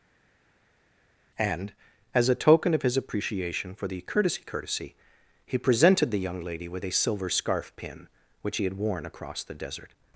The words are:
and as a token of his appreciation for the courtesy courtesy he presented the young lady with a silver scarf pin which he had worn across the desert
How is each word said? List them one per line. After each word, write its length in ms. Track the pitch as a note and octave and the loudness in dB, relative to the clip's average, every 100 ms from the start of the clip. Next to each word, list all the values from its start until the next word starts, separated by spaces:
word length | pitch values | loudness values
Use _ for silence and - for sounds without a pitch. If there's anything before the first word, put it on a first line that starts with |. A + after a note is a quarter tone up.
| _ _ _ _ _ _ _ _ _ _ _ _ _ - | _ _ _ _ _ _ _ _ _ _ _ _ _ -2
and 360 | G#2 E2+ G2+ - _ _ _ | -2 -2 -6 -10 _ _ _
as 160 | B2 A#2+ | 2 4
a 60 | B2 | 4
token 380 | - D#3+ F3 | 8 6 6
of 80 | D#3 | 2
his 160 | B2+ B2+ | 2 0
appreciation 760 | - G#2 - G2 F2 E2+ F#2 | -2 -4 -2 -4 -4 -4 -8
for 140 | E2+ | -6
the 160 | F#2+ F#2 | -6 -6
courtesy 420 | - G#3 G3 - | 0 2 2 -2
courtesy 500 | - D#2 - - D#2 _ _ _ _ _ | -6 -8 -6 -8 -8 _ _ _ _ _
he 140 | _ B2+ | _ -2
presented 520 | - A2+ E3+ F#3+ C3+ | 2 6 6 6 2
the 80 | G2+ | 0
young 240 | F#2 F2+ | -2 -4
lady 260 | E2+ E2 F2 | -6 -6 -6
with 160 | F#2 | -6
a 60 | F#2+ | -4
silver 380 | - - G#2 F#2 | -2 -2 -2 -2
scarf 420 | - - F#2 - - | -2 0 -2 -2 -12
pin 300 | D#2+ D2 - _ _ _ | -12 -12 -20 _ _ _
which 180 | G#2 - | -6 -2
he 80 | |
had 100 | F#2+ | -4
worn 300 | F#2+ G#2+ E2 | 0 -2 -2
across 380 | D#2+ - C#2+ - | -6 -10 -10 -10
the 120 | - | -10
desert 380 | D#2 D2 - - _ _ | -10 -8 -10 -14 _ _